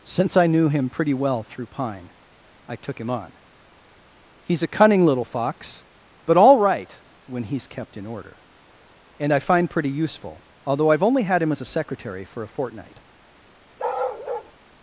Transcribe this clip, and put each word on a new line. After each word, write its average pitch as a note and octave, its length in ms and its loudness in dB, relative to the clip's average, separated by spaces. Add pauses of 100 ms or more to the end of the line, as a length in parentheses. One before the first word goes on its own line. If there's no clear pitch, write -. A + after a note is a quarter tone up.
Since - 320 0
I F3 120 6
knew D#3+ 220 4
him C#3 200 0
pretty D3+ 240 -2
well C3 300 -2
through - 240 -12
Pine, G2 460 -10 (540)
I A#2+ 80 -10
took - 240 -12
him A2+ 100 -8
on. G#2 240 -8 (1080)
He's E3 220 -2
a E3 40 -4
cunning G#3 380 6
little B2+ 200 2
fox, - 600 -8 (400)
but E3 120 4
all B3 200 10
right F3 420 -2 (260)
when B2 180 -8
he's A#2 240 -6
kept - 300 -14
in G2+ 80 -12
order. A2 380 -14 (760)
And D3 140 2
I C#3 60 4
find F3 300 2
pretty D3+ 200 -2
useful, C#3 520 -6 (240)
although D3 260 2
I've D3+ 120 2
only B3 200 2
had F3 180 0
him D#3 100 0
as D3 100 -2
a B2 60 -10
secretary A2+ 580 -8
for A2 200 -10
a G#2 40 -10
fortnight." A2 520 -10 (1800)